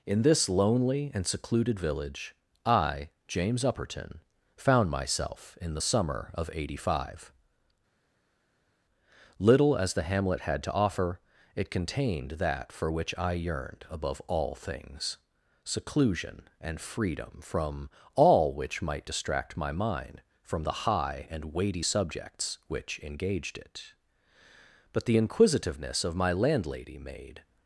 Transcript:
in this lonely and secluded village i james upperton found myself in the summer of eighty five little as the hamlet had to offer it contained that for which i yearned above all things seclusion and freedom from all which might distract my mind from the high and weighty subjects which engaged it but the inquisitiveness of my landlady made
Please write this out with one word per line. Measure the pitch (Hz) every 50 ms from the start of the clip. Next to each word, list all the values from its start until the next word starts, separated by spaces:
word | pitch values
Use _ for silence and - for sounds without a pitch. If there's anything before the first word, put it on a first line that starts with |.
| _
in | - 101 107 113
this | 147 160 - - -
lonely | - 92 98 104 117 127 123 127 131 143 147 139 123
and | 104 90
secluded | - - - - - 117 117 117 120 113 95
village | 85 78 71 71 73 71 - - - - _ _ _ _ _ _ _
i | 117 120 104 80 71 71 71 71 - _ _ _
james | - - 90 87 104 123 120 123
upperton | 127 - - - - - - - - - - _ _ _ _ _ _ _
found | - - 139 131 123 107 82
myself | 69 67 67 - - - 71 - - - - - - -
in | 87 82 76
the | 78
summer | - - - 117 90 76 65 55 - - -
of | 85 82 80 -
eighty | 82 76 71 71 71 - - 82
five | 69 62 50 50 - - - _ _ _ _ _ _ _ _ _ _ _ _ _ _ _ _ _ _ _ _ _ _ _ _ _ _ _ _ _ _ _ _ _ _ _ _ _ - - - _ _
little | 95 107 127 139 147 147 143
as | - 95 92 -
the | 95 82
hamlet | 82 98 98 98 92 90 -
had | - - 73 69 -
to | - -
offer | 95 104 101 - - 92 87 87 - _ _ _ _ _ _ _
it | 101 95 -
contained | - 95 87 - - 143 139 123 90 71 64 65
that | 80 78 85 80 69 65 64 -
for | - - 85 80
which | 80 82 82 - -
i | - 87 90 87
yearned | 87 85 87 80 67 65 - - - - -
above | 90 80 73 69 69 - -
all | - 90 82 73 - -
things | - - - 71 - - - 71 78 - - - _ _ _ _ _ _ _ _ _ _
seclusion | - - - - - - 151 143 113 90 - - - 50 - - _ _ _
and | - 78 80 80
freedom | - - - 117 110 90 73 64 57 - - 80
from | - - - 90 78 76 73 71 71 - _ - - - _
all | - 147 180 156 95 78 73
which | 67 71 65 - - -
might | 87 78 73 69 -
distract | - - - - - 73 67 64 - -
my | - 76 71
mind | 76 85 107 113 92 65 - - - - _ _ _ _
from | _ - - 82
the | 78 76 - - -
high | 117 107 90 69 69 69 67 - -
and | 80 80 73 78 76
weighty | 87 98 101 87 87
subjects | 78 - - 107 95 78 - - - - _ - - - - _ _
which | _ - 64 - - - -
engaged | - 73 73 73 92 95 101 87 71 - -
it | - - - _ - - - _ _ _ _ _ _ _ _ _ _ - - - - - - - _ _ _
but | - 113 -
the | - 113
inquisitiveness | 113 110 104 - - 226 214 151 123 - 87 73 73 71 64 64 - -
of | 90 82
my | 92 92 90
landlady | 90 92 110 143 160 127 80 73 67 64 - 67 67 69
made | 67 67 69 - 67 65 - - _ _ _ _ _